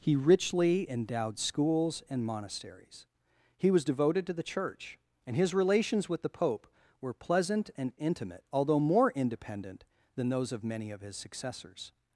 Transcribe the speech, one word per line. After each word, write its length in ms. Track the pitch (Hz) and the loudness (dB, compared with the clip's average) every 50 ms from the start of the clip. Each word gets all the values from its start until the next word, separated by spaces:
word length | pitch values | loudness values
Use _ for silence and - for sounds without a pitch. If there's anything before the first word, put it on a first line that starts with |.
He 140 | - 160 147 | 4 4 2
richly 720 | 139 135 156 185 190 - - - 175 175 170 175 190 190 - | 4 8 8 8 8 6 -2 0 2 4 4 2 2 0 -2
endowed 480 | 131 120 113 104 123 117 113 110 104 | -4 -6 -4 -4 -4 -4 -4 -4 -4
schools 640 | - - - - 151 147 156 160 160 165 165 151 - - - | -6 -6 -4 0 0 2 2 2 2 0 -2 -4 -8 -10 -6
and 160 | 135 127 117 | -4 -4 -2
monasteries. 800 | 113 110 107 104 95 - - - 98 90 95 95 _ - - - _ _ _ _ _ _ _ _ _ _ | -2 -4 -6 -8 -10 -12 -12 -12 -14 -16 -18 -20 _ -20 -20 -20 _ _ _ _ _ _ _ _ _ _
He 140 | _ - 190 | _ 2 4
was 160 | 190 175 135 | 4 4 4
devoted 400 | 147 139 131 147 147 165 190 175 | 2 2 2 2 2 2 0 -2
to 80 | 185 175 | -4 -6
the 160 | 165 156 - | -6 -8 -6
Church, 480 | - 190 190 127 92 _ - - - _ _ _ _ _ _ | -6 -4 -6 -6 -8 _ -16 -18 -18 _ _ _ _ _ _
and 80 | - 117 | -4 0
his 180 | 139 190 175 180 | 0 0 2 2
relations 560 | 190 185 185 202 220 214 - 247 208 180 - | 2 2 4 4 2 2 2 0 -2 0 -2
with 140 | 170 - - | -4 -4 -4
the 60 | 147 | -8
Pope 360 | - - 175 151 113 - - _ _ _ _ _ _ _ | -2 0 0 0 0 -2 -8 _ _ _ _ _ _ _
were 140 | - 131 117 | -8 -8 -8
pleasant 560 | _ - - 175 185 175 175 208 214 208 - - | _ -2 0 2 2 2 2 0 -2 -2 -4 -6
and 160 | - 131 127 - _ | -4 -4 -6 -4 _
intimate, 440 | 151 156 175 - 117 92 87 92 _ _ | -2 -2 -2 -2 -4 -10 -10 -14 _ _
although 280 | - 139 143 143 156 147 | 0 0 2 4 4 4
more 320 | 147 147 170 226 262 247 | 4 4 6 6 4 4
independent 760 | - 139 131 123 117 - - - 107 101 98 98 92 - - _ _ _ _ _ _ | 2 0 -2 -2 -2 -4 -8 -10 -10 -8 -10 -12 -14 -16 -20 _ _ _ _ _ _
than 140 | 131 123 123 | -4 -2 0
those 220 | 131 127 127 117 | 0 0 -2 -4
of 120 | 127 110 104 | -6 -6 -4
many 260 | 113 113 110 110 107 | -6 -6 -6 -6 -8
of 120 | 104 98 | -10 -10
his 140 | 98 101 95 | -12 -12 -12
successors. 760 | - - - - - - 131 - - - 87 90 - - - _ _ _ _ _ | -12 -14 -12 -12 -10 -8 -8 -10 -10 -16 -18 -16 -16 -18 -18 _ _ _ _ _